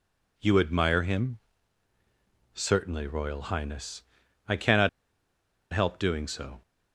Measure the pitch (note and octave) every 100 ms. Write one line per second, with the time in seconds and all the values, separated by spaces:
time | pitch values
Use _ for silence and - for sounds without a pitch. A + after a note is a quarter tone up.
0 | _ _ _ _ G#2 G2 D#2 E2+ E2 E2+
1 | F2 F#2+ B2+ A#2 _ _ _ _ _ _
2 | _ _ _ _ _ - - G2 - D#2
3 | C#2+ D2+ D2 C#2+ - E2 D2 D2 - -
4 | _ _ _ _ - G2+ - G#2+ G2 _
5 | _ _ _ _ _ _ _ - F#2 -
6 | F#2+ D#2 D2+ - C#2 C2+ _ _ _